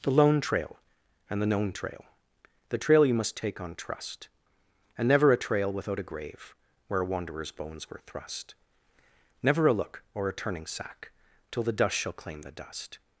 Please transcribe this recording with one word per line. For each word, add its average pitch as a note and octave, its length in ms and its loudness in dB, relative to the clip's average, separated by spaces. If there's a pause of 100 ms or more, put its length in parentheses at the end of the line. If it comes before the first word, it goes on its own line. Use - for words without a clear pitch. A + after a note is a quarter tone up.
The C3+ 80 2
lone D3 300 6
trail - 380 -4 (500)
and G#2 120 -2
the G#2 40 2
known G#2 280 2
trail, - 320 -10 (640)
the A#2 100 -2
trail D#3 260 6
you C3 80 2
must A2+ 240 0
take G#2 240 -4
on E2+ 140 -8
trust, - 540 -12 (680)
And A#2 100 0
never C#3 240 8
a A#2+ 60 6
trail G2+ 340 -2
without G2 280 -4
a G2 40 -8
grave - 520 -12 (320)
where G2 140 0
a F#2 40 0
wanderer's E2 460 -6
bones D#2 380 -12
were - 180 -12
thrust - 480 -12 (880)
Never D3 240 4
a C3 60 6
look - 300 -4 (100)
or G2 140 -4
a F#2+ 60 -2
turning E2+ 320 -6
sack - 460 -12 (400)
till A#2 120 -2
the A2+ 80 0
dust G#2 240 2
shall - 180 -4
claim D#2 280 -14
the D2 100 -14
dust! - 460 -14 (220)